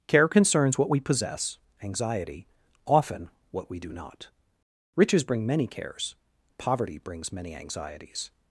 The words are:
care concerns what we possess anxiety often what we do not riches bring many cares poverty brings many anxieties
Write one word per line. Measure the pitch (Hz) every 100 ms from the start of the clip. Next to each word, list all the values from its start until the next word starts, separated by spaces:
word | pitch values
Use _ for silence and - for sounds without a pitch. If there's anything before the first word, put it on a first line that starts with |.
| -
care | 147 160
concerns | 208 196 156 139 131
what | 139
we | 143
possess | - 131 95 76 - - _ _
anxiety | 101 95 113 113 76 73 - _ _ _
often | - 151 - - 85 _ _
what | 92 -
we | 90
do | 87
not | 87 76 - - _ _ _ _ _ _
riches | - 220 185
bring | 127 120
many | 110 156 117
cares | - 76 - - - _ _ _ -
poverty | - 123 104 76
brings | - 82 80
many | 98 85
anxieties | 73 73 87 76 76 76 - - _ _